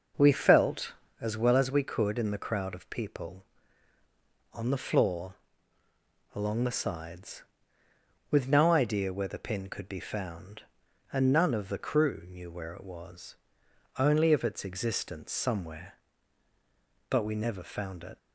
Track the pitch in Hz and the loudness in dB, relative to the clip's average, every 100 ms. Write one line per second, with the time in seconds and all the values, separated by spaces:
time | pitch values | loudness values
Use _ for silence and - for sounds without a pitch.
0 | _ - 147 135 - 147 107 147 - - | _ 6 6 6 8 8 6 -2 -10 -14
1 | _ _ 117 107 120 127 127 139 135 - | _ _ -6 0 4 4 4 0 0 0
2 | 104 107 107 101 - 104 95 - - - | 0 0 -2 -2 -2 -2 -2 -8 -8 -8
3 | 107 - 85 95 - _ _ _ _ _ | -6 -8 -10 -10 -20 _ _ _ _ _
4 | _ _ _ _ _ 117 117 131 - 147 | _ _ _ _ _ -6 -2 -2 2 4
5 | 107 87 92 - _ _ _ _ _ _ | 4 0 -8 -14 _ _ _ _ _ _
6 | _ _ _ 104 104 110 123 - 110 82 | _ _ _ -4 -2 0 0 -2 -4 -4
7 | 82 87 98 - - _ _ _ _ _ | -8 -12 -14 -18 -20 _ _ _ _ _
8 | _ _ _ 147 127 143 165 165 113 104 | _ _ _ 0 4 4 6 4 2 0
9 | 95 92 95 98 - 104 95 - 92 95 | 0 -2 -4 -4 -4 -4 -4 -10 -8 -8
10 | - 107 92 85 92 104 - _ _ _ | -6 -6 -6 -8 -14 -18 -20 _ _ _
11 | _ 139 131 147 175 113 92 101 - 147 | _ 2 4 4 4 0 -2 -6 0 2
12 | 151 87 90 90 87 85 82 85 95 87 | 2 -2 -10 -10 -10 -8 -8 -10 -12 -12
13 | 87 90 - - _ _ _ _ _ - | -12 -14 -18 -20 _ _ _ _ _ 0
14 | 139 151 165 147 117 - 95 90 113 - | 2 4 4 4 2 -4 -10 -4 -2 -4
15 | - 80 76 - - 107 82 80 92 - | -6 -10 -8 -4 0 0 -4 -10 -14 -20
16 | _ _ _ _ _ _ _ _ _ _ | _ _ _ _ _ _ _ _ _ _
17 | _ 127 107 107 117 98 87 - 98 90 | _ 0 0 -2 -4 -4 -8 -6 -6 -8
18 | 90 - _ | -12 -16 _